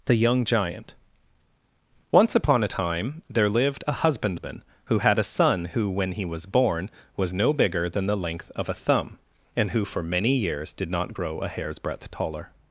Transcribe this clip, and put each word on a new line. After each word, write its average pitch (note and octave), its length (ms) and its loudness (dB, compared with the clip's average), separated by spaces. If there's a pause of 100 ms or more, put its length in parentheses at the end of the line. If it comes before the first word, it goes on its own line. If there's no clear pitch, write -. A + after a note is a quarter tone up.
The B2+ 100 4
Young A#2+ 300 2
Giant G#2 500 -2 (1160)
Once G#3 220 8
upon C3 300 4
a G#2 40 0
time A2+ 600 -2
there G#2+ 220 2
lived C3 360 0
a D3 60 0
husbandman G2 720 -2 (220)
who A2 140 2
had A2 180 4
a G#2+ 60 2
son A2 420 2
who, G#2 240 -2
when F#2 220 0
he G2 120 -6
was E2 220 -6
born, G2 440 0 (280)
was F#2 160 0
no A2 180 2
bigger F2+ 380 0
than F#2+ 160 -2
the G#2 100 0
length E2+ 400 -6
of F#2+ 140 -4
a F#2 40 -4
thumb, A2 440 -2 (400)
and G#2 140 0
who A2 120 0
for F#2+ 180 -6
many F2+ 320 0
years D#2+ 380 -2
did E2+ 180 -4
not F2 240 -2
grow D#2+ 280 -6
a F#2+ 80 -4
hair's D#2 320 -6
breadth - 320 -8
taller. D#2+ 400 -6 (200)